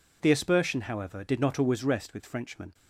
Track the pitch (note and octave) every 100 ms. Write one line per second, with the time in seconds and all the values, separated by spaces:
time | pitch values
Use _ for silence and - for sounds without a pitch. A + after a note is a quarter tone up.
0 | _ _ D#3 C#3+ - F3+ E3+ C3 G#2+ A2
1 | F#2+ G2 G2+ B2+ C#3 C3 C3 A#2 C3 A#2
2 | - G#2 - B2 A#2+ - F#2+ _